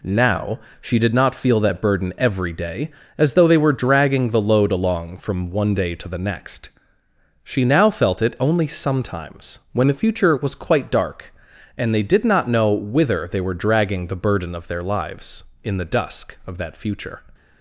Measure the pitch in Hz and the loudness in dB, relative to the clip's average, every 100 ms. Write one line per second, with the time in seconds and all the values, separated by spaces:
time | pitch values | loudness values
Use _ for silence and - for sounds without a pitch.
0 | - 104 123 90 - 113 - - - 117 | -2 2 2 0 -4 -8 -10 -18 -2 0
1 | 113 120 131 - 131 110 104 90 104 98 | 2 2 0 0 2 2 2 0 0 0
2 | 92 - 127 95 87 82 85 90 156 - | -2 -2 -2 0 -6 -4 -8 -6 -8 -10
3 | - - 147 180 165 165 151 139 127 139 | -20 0 4 6 6 6 4 2 2 4
4 | 143 135 120 113 104 107 101 92 92 87 | 4 2 2 2 4 4 4 2 0 -2
5 | 85 90 - 92 87 98 104 98 90 85 | -6 -10 -6 -4 -2 -2 0 0 -2 -4
6 | 87 87 98 87 - - - _ _ _ | -8 -6 -4 -6 -10 -14 -16 _ _ _
7 | _ _ _ _ - - 123 147 214 - | _ _ _ _ -6 0 2 4 4 2
8 | 107 92 117 - 135 170 151 - 143 135 | 0 2 -2 0 0 2 0 -2 -2 -2
9 | 120 87 78 - - - _ 117 135 139 | -4 -10 -12 -12 -12 -12 _ 2 2 2
10 | 220 220 180 143 143 - - 156 127 117 | 0 2 2 2 -2 -4 0 0 2 -2
11 | 82 - - - _ - - - 117 110 | -2 -8 -20 -20 _ -20 -20 -6 -2 0
12 | 107 202 233 190 120 113 110 104 104 131 | 2 2 4 0 2 2 2 0 0 0
13 | 143 90 87 98 92 87 104 110 101 92 | 0 -2 -2 -4 -4 -2 2 2 2 -2
14 | 90 92 104 101 87 85 - 87 90 101 | -6 -2 0 0 -2 -10 -8 -8 -4 -4
15 | 78 - - - - _ 110 95 85 120 | -6 -8 -8 -8 -12 _ -6 -4 -2 -2
16 | 82 - - - - 87 82 - 107 98 | -2 -6 -8 -12 -14 -10 -10 -6 -6 -6
17 | - - - - _ _ | -10 -14 -20 -20 _ _